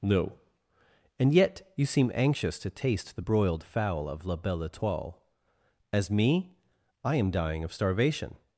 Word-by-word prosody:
"No." 100 -4 +2 0.8
"And 130 +2 +5
yet 190 +2 +4
you 140 - +2
seem 140 -4 +3
anxious 135 +4 +1
to 100 - -6
taste 105 +2 -3
the - - -7
broiled 95 -7 +1
fowl 90 -7 -2
of 75 +5 -9
La 90 -2 -2
Belle 85 -1 -4
Étoile. - - -4 0.8
As 100 -3 +1
me, 155 - +2 0.5
I - - +1
am 95 - +2
dying 80 -3 -2
of 85 +2 -7
starvation!" 110 - 0
100 Hz, 155 wpm, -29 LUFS, 90-130 Hz, 0.8 s, And